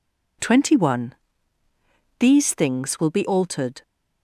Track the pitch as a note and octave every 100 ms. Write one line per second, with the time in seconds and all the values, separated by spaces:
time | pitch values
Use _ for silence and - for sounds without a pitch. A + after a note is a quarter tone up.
0 | _ _ _ _ - A#3+ - D4 D#3 B2
1 | A#2 _ _ _ _ _ _ _ _ _
2 | _ _ B3 C#4+ C#4 - D3 B2+ C3+ -
3 | D#3+ G3+ - F#3+ F3+ - B2+ - _ _
4 | _ _